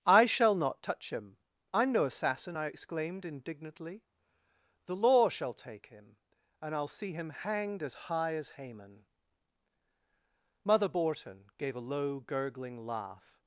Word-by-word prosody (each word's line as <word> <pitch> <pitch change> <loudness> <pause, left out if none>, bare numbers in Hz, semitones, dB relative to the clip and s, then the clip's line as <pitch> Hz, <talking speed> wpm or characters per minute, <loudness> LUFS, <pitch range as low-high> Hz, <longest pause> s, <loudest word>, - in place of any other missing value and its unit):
"I 220 +3 +11
shall 225 -3 +6
not 140 -7 -1
touch - - -5
him. 100 -3 -7 0.4
I'm 235 +6 +4
no 225 - +4
assassin!" 135 +5 -2
I 155 0 -2
exclaimed 165 +4 -5
indignantly. 160 - -10 0.8
"The 180 - -4
law 235 +1 +7
shall 125 - -4
take 110 -4 -15
him, 105 -1 -22 0.5
and 155 0 -5
I'll 145 -1 -1
see 200 +3 -6
him 165 -1 -6
hanged 205 +2 -3
as 135 - -5
high 165 -1 -2
as 155 -2 -5
Haman." 105 -6 -15 1.6
Mother 210 0 +5
Borton 155 - -2
gave 135 -3 -4
a - - -6
low 140 +2 -3
gurgling 130 -2 -5
laugh. 95 - -8
155 Hz, 145 wpm, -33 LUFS, 125-180 Hz, 1.6 s, I